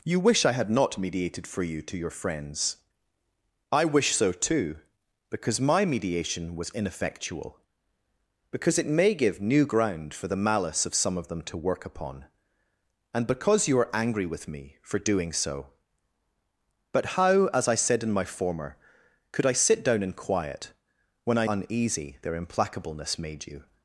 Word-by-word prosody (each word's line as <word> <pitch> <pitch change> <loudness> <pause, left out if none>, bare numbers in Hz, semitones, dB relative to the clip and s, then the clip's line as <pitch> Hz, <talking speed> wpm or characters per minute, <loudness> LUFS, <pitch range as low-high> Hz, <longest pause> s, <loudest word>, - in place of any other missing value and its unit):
You 175 +3 +1
wish 230 +4 +6
I - - +5
had 115 -3 -2
not - - +3
mediated 90 -2 -4
for 95 - -6
you 80 -3 -5
to 95 - -8
your 85 -1 -5
friends. 75 -5 -3 0.9
I - - +5
wish 150 -4 +4
so - - +4
too; 75 - 0 0.5
because 120 -1 -2
my 150 +9 +4
mediation 85 - -2
was 85 -1 -7
ineffectual; - - -6 0.9
because 170 0 +1
it 150 -2 0
may 195 +6 +6
give 145 - 0
new 140 +7 +4
ground 100 - -1
for - - -8
the 95 0 -2
malice 110 +1 +2
of - - -6
some 90 - +3
of 85 - -7
them 85 -1 -8
to 80 - -9
work 90 +2 -3
upon; 65 +1 -12 0.9
and 115 0 -1
because 205 - +3
you 135 -3 +3
are 120 - +2
angry 110 -2 0
with 85 -1 -8
me 70 -2 -13
for - - -4
doing 90 -6 0
so. 70 -1 -2 1.2
But - - +2
how, 190 +1 +6
as 125 -7 +1
I 120 - +4
said 120 0 +3
in 110 -2 -1
my 95 -2 +1
former, 90 -5 -5 0.6
could 145 - -1
I 130 - +6
sit 130 - +5
down 110 -3 +3
in 95 -1 -4
quiet, - - -5 0.5
when 120 -1 +2
I 115 -1 +3
uneasy 100 - -2
their 85 - -5
implacableness 80 -2 -4
made 75 -2 -10
you? 70 -1 -15
100 Hz, 170 wpm, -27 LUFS, 85-125 Hz, 1.2 s, wish